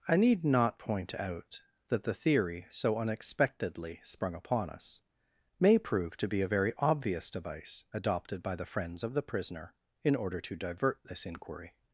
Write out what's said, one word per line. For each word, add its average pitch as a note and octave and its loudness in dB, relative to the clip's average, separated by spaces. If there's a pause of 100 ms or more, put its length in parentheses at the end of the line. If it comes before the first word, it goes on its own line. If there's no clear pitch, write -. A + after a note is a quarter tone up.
I E3 6
need G#3+ 4
not B2 4
point F#2+ -2
out F2+ -6 (280)
that A#2 0
the A2 -2
theory F#2 0
so A2 0
unexpectedly G#2+ -2
sprung - -4
upon F#2 -2
us - -6 (580)
may G#3 8
prove F2+ 0
to G#2+ 0
be G2 2
a F#2+ 2
very G2+ 2
obvious C3 0
device D#2+ -8
adopted G2 -2
by F#2+ -4
the F2 -6
friends F2 -4
of A#2+ -4
the C#3 0
prisoner E2+ -6 (300)
in C#3+ 4
order F#2 -4
to - -8
divert F2+ -2
this - -6
inquiry. E2 -12 (200)